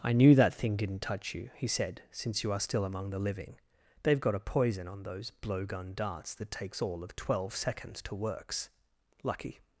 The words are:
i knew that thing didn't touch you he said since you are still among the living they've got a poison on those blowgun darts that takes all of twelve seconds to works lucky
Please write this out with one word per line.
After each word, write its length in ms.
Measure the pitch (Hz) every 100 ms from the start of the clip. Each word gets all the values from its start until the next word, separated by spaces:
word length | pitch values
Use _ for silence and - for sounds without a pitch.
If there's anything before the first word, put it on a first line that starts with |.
i 100 | 117
knew 220 | 117 135
that 180 | 135 107
thing 220 | - 117
didn't 260 | 104 101 98
touch 320 | - 98 -
you 180 | 85 104
he 120 | - 120
said 340 | - 95 - -
since 320 | - 117 107
you 80 | 110
are 80 | 101
still 240 | - 113
among 280 | 98 95 98
the 80 | 95
living 400 | 101 98 - - _ _ _ -
they've 160 | 156 143
got 160 | 120
a 40 | 98
poison 480 | - 139 120 98 90
on 160 | 98
those 280 | 95 92 107
blowgun 640 | _ 107 95 98 95 92
darts 400 | 98 107 82 -
that 160 | - 107
takes 300 | - 98 -
all 220 | 107 87
of 120 | 87
twelve 400 | - - 104 95
seconds 460 | - - - - -
to 120 | -
works 540 | 98 107 - - - - _ _ _ _ _
lucky 380 | 120 - - - _ _